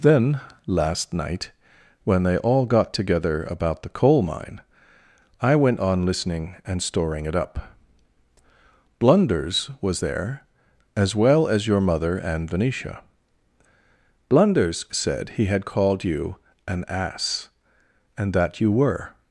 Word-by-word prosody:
Then, 145 -2 +5 0.2
last - - -1
night, - - -5 0.5
when 90 -1 +3
they 90 0 +2
all 125 +5 +3
got 115 -3 +3
together 85 -6 -1
about 80 -1 -4
the - - -10
coal - - +5
mine - - -7 0.8
I 140 +5 +5
went 130 -6 +4
on 95 -2 0
listening 90 -1 -3
and 90 -3 -4
storing 80 -4 -2
it 80 - -3
up. - - -6 1.2
Blunders 145 +3 +3
was 95 -2 -1
there 135 +8 -5 0.5
as 100 -1 +1
well 140 +9 +5
as 110 0 +1
your 100 -2 +3
mother 85 0 0
and 80 -2 -5
Venetia. 120 +9 -3 1.3
Blunders 195 - +4
said - - -2
he 115 - 0
had 100 0 -1
called 100 -1 0
you 80 -6 -3 0.3
an 90 -3 -5
ass 95 0 -3 0.7
and 100 -2 -3
that 85 +2 0
you 110 -1 +3
were. 130 +4 0
95 Hz, 130 wpm, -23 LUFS, 85-120 Hz, 1.3 s, Then